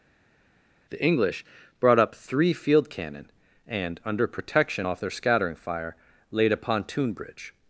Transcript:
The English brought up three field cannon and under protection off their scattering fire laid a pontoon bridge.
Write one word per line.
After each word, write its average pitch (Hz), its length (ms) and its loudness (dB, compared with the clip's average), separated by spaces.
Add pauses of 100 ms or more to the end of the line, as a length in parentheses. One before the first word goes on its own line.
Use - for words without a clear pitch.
(880)
The - 140 -6
English 123 400 0 (360)
brought 120 200 6
up 107 140 2
three 160 400 0
field 147 360 2
cannon 71 400 -10 (360)
and 90 380 -6
under 107 220 0
protection - 640 -2
off 90 180 -4
their 95 120 -4
scattering 101 440 0
fire 82 400 -8 (360)
laid 110 200 4
a 104 60 2
pontoon 113 560 -2
bridge. - 400 -14 (160)